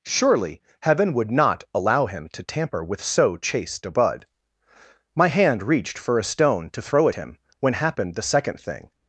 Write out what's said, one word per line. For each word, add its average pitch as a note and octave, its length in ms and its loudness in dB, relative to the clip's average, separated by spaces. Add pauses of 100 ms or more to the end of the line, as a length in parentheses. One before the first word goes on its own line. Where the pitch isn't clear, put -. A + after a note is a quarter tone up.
Surely B2+ 600 0 (180)
Heaven D#3+ 320 2
would A#2 160 0
not B2+ 340 2 (120)
allow A2 320 2
him E2+ 240 -10
to - 120 -14
tamper D3+ 400 -6
with F2 220 -6
so A2 320 2
chaste - 500 -6
a F2+ 60 -10
bud! F#2+ 340 0 (880)
My F3 140 4
hand D3 340 2
reached B2 360 -2
for A#2+ 200 -2
a G#2+ 60 0
stone G2+ 460 0
to - 120 -10
throw C#3+ 280 2
at - 80 0
him - 260 -10 (220)
when C3 140 2
happened G#2+ 400 -4
the A2 60 -6
second - 380 -2
thing. - 300 -12 (200)